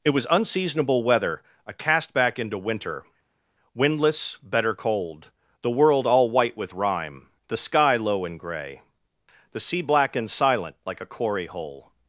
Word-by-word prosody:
It 150 - +4
was 140 -4 0
unseasonable 165 - +2
weather, 120 -1 +1 0.2
a - - -11
cast 160 +1 +1
back 125 0 +1
into 110 -3 -5
winter: 110 +2 -6 0.7
windless, 155 +4 +1
better 115 -1 0
cold, 85 -9 -5 0.3
the 120 - 0
world 140 +1 +4
all 125 0 +5
white 120 0 +2
with 95 0 -9
rime, 85 -8 -4 0.2
the - - -4
sky 150 -4 +4
low 105 -5 -2
and 85 -1 -9
grey: 75 -5 -10 0.7
the - - -7
sea 175 +1 +2
black 145 -5 +2
and 110 -3 -3
silent 125 - +1
like - - -8
a - - -11
quarry - - -4
hole. 70 -1 -12
120 Hz, 160 wpm, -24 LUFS, 100-150 Hz, 0.7 s, all